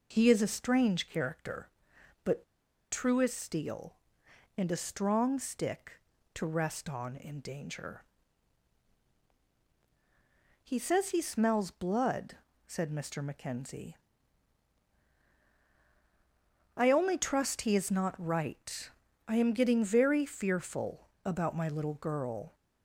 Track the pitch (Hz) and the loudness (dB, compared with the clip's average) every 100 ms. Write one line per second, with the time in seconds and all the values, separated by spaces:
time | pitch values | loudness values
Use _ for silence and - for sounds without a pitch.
0 | _ 220 233 220 208 - - 254 240 175 | _ 6 8 8 4 0 2 4 4 2
1 | - 165 131 - - - - _ _ - | -2 -2 -2 -4 -10 -10 -12 _ _ -20
2 | - _ - - _ _ _ _ _ - | -20 _ -2 -2 _ _ _ _ _ -2
3 | 247 247 254 - - 165 127 - - _ | 2 4 2 0 -6 -4 -4 -8 -12 _
4 | _ _ _ - _ - 180 170 - - | _ _ _ -20 _ -4 -2 -2 -4 -2
5 | 202 214 254 269 - - 156 - - - | 0 2 2 0 -4 -4 -4 -4 -14 -20
6 | _ _ _ - 160 160 156 - - 131 | _ _ _ -6 -2 0 -2 -4 -8 -8
7 | 123 127 151 147 131 139 160 - 85 - | -8 -10 -12 -12 -10 -10 -10 -10 -12 -14
8 | _ _ _ _ _ _ _ _ _ _ | _ _ _ _ _ _ _ _ _ _
9 | _ _ _ _ _ _ _ _ _ _ | _ _ _ _ _ _ _ _ _ _
10 | _ _ _ _ _ _ - 240 - 359 | _ _ _ _ _ _ -6 -4 2 2
11 | 392 349 - - 226 220 185 _ 180 214 | 2 -2 0 2 4 2 -2 _ -2 2
12 | 247 - - - _ _ _ - 156 151 | 2 -2 -8 -20 _ _ _ -6 -4 -4
13 | - - 143 143 147 123 135 135 - 160 | -6 -6 -8 -8 -8 -8 -8 -12 -14 -16
14 | _ _ _ _ _ _ _ _ _ _ | _ _ _ _ _ _ _ _ _ _
15 | _ _ _ _ _ _ _ _ _ _ | _ _ _ _ _ _ _ _ _ _
16 | _ _ _ _ _ _ _ - 247 277 | _ _ _ _ _ _ _ 2 4 6
17 | 381 349 - 269 269 - 226 202 - 190 | 4 0 0 0 0 -2 2 2 2 0
18 | 190 - 165 165 151 - - - - _ | 0 -4 -2 -2 -2 -8 -12 -12 -12 _
19 | _ _ - 226 233 226 247 233 202 233 | _ _ -2 2 2 4 4 4 4 4
20 | 269 294 277 - 196 180 - - 113 - | 6 4 0 -4 -2 -2 -2 -6 -6 -8
21 | - _ 190 170 165 165 160 151 151 147 | -20 _ -6 -2 -2 -2 -4 -2 -4 -4
22 | 160 151 123 110 160 _ _ _ | -4 -4 -4 -6 -10 _ _ _